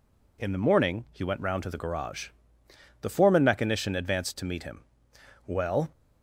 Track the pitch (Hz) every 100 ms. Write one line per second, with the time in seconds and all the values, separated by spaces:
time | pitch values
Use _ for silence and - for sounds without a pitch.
0 | _ _ _ _ 104 95 120 202 95 98
1 | 120 - 92 98 95 95 92 85 82 82
2 | 62 - - _ _ _ _ - - _
3 | 101 - 196 180 131 104 110 110 104 92
4 | 90 92 90 - 90 87 - 53 _ _
5 | _ - - - - 92 87 110 165 _
6 | _ _